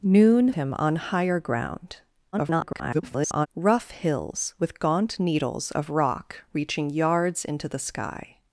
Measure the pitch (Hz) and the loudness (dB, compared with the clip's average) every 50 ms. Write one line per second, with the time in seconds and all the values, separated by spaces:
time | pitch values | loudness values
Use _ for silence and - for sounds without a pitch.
0 | 202 190 190 208 214 220 233 240 247 254 - 165 139 135 - - 151 156 156 165 | 4 6 8 8 10 8 8 6 4 4 2 0 -2 -2 -2 0 0 0 0 0
1 | - - 196 180 180 185 180 170 - - 117 117 - - - - - - - - | -2 -2 -2 0 0 0 0 -2 -2 -2 -2 -2 -2 -6 -8 -10 -12 -16 -18 -20
2 | _ _ _ _ _ _ - 214 143 151 160 165 - - - - - 135 123 156 | _ _ _ _ _ _ -2 -2 0 2 0 0 0 -4 -8 -8 -6 -2 -2 -2
3 | 151 - - 127 151 - - 147 151 - _ 165 170 208 226 240 - - - - | -4 -2 -4 -4 -2 -2 0 -2 -2 -2 _ 0 2 2 2 2 0 -8 -14 -4
4 | - 165 147 113 78 - - - - - _ _ 170 - - - - 156 156 180 | -2 -2 0 0 -4 -6 -8 -8 -8 -8 _ _ -4 -4 -4 -2 0 0 2 2
5 | 214 226 - - 180 175 156 151 139 120 - - - - - - 151 156 147 156 | 0 -2 -2 -2 0 0 0 0 0 -2 -4 -6 -8 -4 -4 -4 -4 -2 0 0
6 | 151 127 - - - _ - - - _ - 151 147 - - - 151 143 143 156 | 2 0 0 -4 -8 _ -18 -20 -20 _ -6 -6 -4 -4 -4 -4 -4 -2 0 0
7 | 160 160 170 170 175 180 175 - - - 147 147 - 143 - 135 - - - - | 2 2 2 2 0 0 -2 -4 -6 -6 -6 -6 -6 -6 -6 -6 -8 -8 -8 -8
8 | 107 - - - - - _ _ _ _ | -8 -8 -8 -12 -14 -16 _ _ _ _